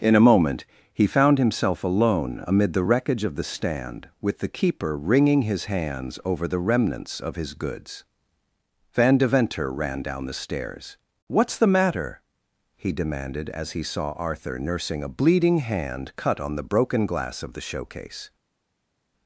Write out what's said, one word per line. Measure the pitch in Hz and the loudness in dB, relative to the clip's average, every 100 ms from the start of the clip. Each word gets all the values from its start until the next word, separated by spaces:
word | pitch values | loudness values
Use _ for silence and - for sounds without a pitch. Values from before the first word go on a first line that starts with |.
In | 110 | 6
a | 110 120 | 8 8
moment | 107 76 65 - _ _ | 8 4 -2 -10 _ _
he | - | 0
found | 104 139 143 139 | 2 6 4 4
himself | 120 - 104 85 | 2 2 -2 0
alone | 92 95 113 92 65 58 - | 0 2 4 2 -2 -6 2
amid | 98 104 | 4 4
the | 92 | 2
wreckage | 90 120 - 98 | 2 2 2 -2
of | 95 73 | -2 -4
the | |
stand, | 82 - 92 73 62 58 - _ | -6 -4 -4 -4 -6 -12 -16 _
with | 101 - | -4 -2
the | - | -8
keeper | - 185 - 80 73 | 0 -2 0 -4 -4
wringing | 78 131 143 143 | 2 4 6 4
his | 110 95 - | 2 -2 -2
hands | 98 78 65 65 - | -2 -2 -4 -8 -6
over | 92 82 82 | -4 -2 -2
the | 90 | -2
remnants | 90 123 101 58 - - | 0 2 0 -2 -10 -8
of | 80 82 | -8 -6
his | 73 | -8
goods. | 73 73 55 - - _ _ _ _ _ _ _ _ _ | -6 -8 -8 -14 -18 _ _ _ _ _ _ _ _ _
Van | - 120 135 | 2 4 6
Deventer | 127 131 120 - 67 | 4 4 2 -2 -4
ran | 67 73 67 | -2 -4 -4
down | 67 67 65 | -6 -6 -8
the | |
stairs. | 67 - 73 58 - - - _ _ _ | -10 -6 -6 -6 -10 -16 -20 _ _ _
"What's | 151 240 - | 0 0 2
the | 214 | 2
matter?" | 185 185 120 67 - _ _ _ _ _ _ | 4 2 -2 -6 -10 _ _ _ _ _ _
he | 98 | -4
demanded | 87 78 71 67 71 76 | -2 -4 -4 -6 -8 -8
as | - 78 | -8 -8
he | 87 | -6
saw | 76 101 73 | -6 -4 -6
Arthur | 73 85 78 - 64 | -4 -6 -6 -6 -6
nursing | 73 87 - 78 | -4 -4 -4 -6
a | 71 | -6
bleeding | 65 143 180 170 170 | 0 2 4 4 2
hand | 117 98 71 64 65 - | 0 -4 -4 -6 -10 -6
cut | 139 98 | -4 -2
on | 71 73 | -4 -6
the | |
broken | 67 104 127 120 104 | 0 0 2 0 0
glass | 85 62 - | -2 -4 -8
of | 67 | -10
the | 64 | -10
showcase. | - 69 60 - 50 - - _ _ _ _ _ _ _ _ _ | -8 -8 -8 -12 -14 -16 -18 _ _ _ _ _ _ _ _ _